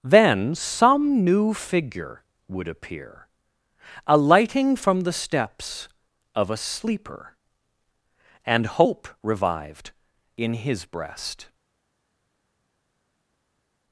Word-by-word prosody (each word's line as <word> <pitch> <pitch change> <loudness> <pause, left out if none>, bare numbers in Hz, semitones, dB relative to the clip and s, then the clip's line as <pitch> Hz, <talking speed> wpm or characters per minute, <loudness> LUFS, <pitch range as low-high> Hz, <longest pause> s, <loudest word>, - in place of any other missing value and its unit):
Then 135 - +6
some 270 +5 +3
new 205 +5 +3
figure 135 - -5 0.2
would 95 -2 -9
appear, 85 - -14 0.8
alighting 205 - +5
from 195 -6 +1
the 180 -1 -3
steps - - -5 0.4
of - - -1
a 110 - -4
sleeper, 210 - -7 1.1
and 115 -1 +1
hope - - +1
revived 85 -9 -4 0.5
in 115 0 -3
his 115 -6 -5
breast. - - -10
150 Hz, 80 wpm, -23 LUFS, -, 1.1 s, Then